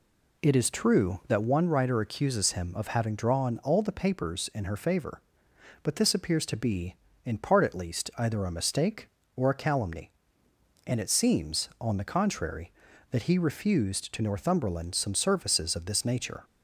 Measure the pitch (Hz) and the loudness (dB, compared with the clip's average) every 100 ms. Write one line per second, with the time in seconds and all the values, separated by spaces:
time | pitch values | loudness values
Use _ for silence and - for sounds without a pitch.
0 | _ _ _ _ 151 131 113 - 226 214 | _ _ _ _ 4 4 2 0 4 4
1 | 92 98 - 110 110 143 175 147 127 120 | 4 -2 0 0 4 2 4 2 2 0
2 | 104 - 143 120 92 - 87 92 107 120 | -2 -2 0 0 0 -2 -4 -4 -2 0
3 | 113 104 113 135 127 113 131 180 214 - | 0 0 2 2 0 -2 0 2 0 -2
4 | 190 185 82 87 - 107 95 104 165 185 | -2 -2 -4 -4 -6 -6 -4 -2 -2 -2
5 | 131 - _ _ _ _ - - - - | -4 -14 _ _ _ _ -20 -4 -4 2
6 | 214 202 - 160 - 110 123 95 87 - | 2 2 0 0 0 -2 -2 -2 -4 -10
7 | _ _ - 107 - 196 143 - 85 - | _ _ -6 -6 4 4 4 -2 -8 -6
8 | - - 117 110 92 85 - - 175 214 | -8 -2 -2 0 -2 -2 -2 0 0 -2
9 | - _ _ - 131 135 156 143 95 82 | -20 _ _ 0 0 0 0 0 -2 -6
10 | - _ _ _ _ _ _ _ - 120 | -12 _ _ _ _ _ _ _ -4 -4
11 | 95 - 247 165 76 76 - - 113 98 | 0 2 2 2 0 -6 -6 -6 -2 -2
12 | 104 170 208 - 80 - 90 _ - - | 0 0 0 0 -4 -6 -12 _ -20 -20
13 | _ 120 - 180 165 - 208 185 98 95 | _ -2 2 2 2 0 0 2 2 -2
14 | - - 107 101 - 185 110 85 85 - | -6 -4 -2 0 0 0 0 -4 -4 -4
15 | 104 98 - 190 - - 82 92 85 104 | -2 0 0 0 0 -2 -2 -4 -2 -2
16 | - 123 - - - _ | 0 -2 -4 -10 -16 _